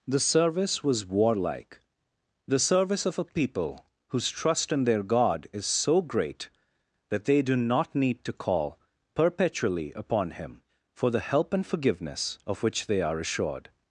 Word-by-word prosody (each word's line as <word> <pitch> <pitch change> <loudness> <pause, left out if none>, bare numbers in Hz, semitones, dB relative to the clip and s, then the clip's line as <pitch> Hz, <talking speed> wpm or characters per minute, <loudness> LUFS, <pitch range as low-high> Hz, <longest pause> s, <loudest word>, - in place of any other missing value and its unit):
The 135 +2 +1
service 165 +6 +3
was 125 -8 +1
warlike, 100 -1 0 0.7
the 135 0 +2
service 185 +8 +3
of 185 -1 -1
a - - 0
people - - -3 0.2
whose 125 -3 -1
trust 160 +1 0
in 140 -4 +2
their 110 -4 +3
God 115 +5 +2
is 105 -2 -6
so 155 - +4
great 165 - -4 0.6
that 105 -1 -3
they 140 0 +5
do 130 -1 +1
not 125 +5 +1
need 130 -4 0
to - - -5
call 75 -2 -2 0.4
perpetually 155 - +1
upon - - -2
Him - - -13 0.3
for 125 - 0
the 115 - +1
help 145 - 0
and 190 0 +1
forgiveness 85 - -2
of - - -5
which 110 - 0
they 100 -4 +1
are 80 -2 -1
assured. 80 - -3
130 Hz, 160 wpm, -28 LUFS, 105-160 Hz, 0.7 s, they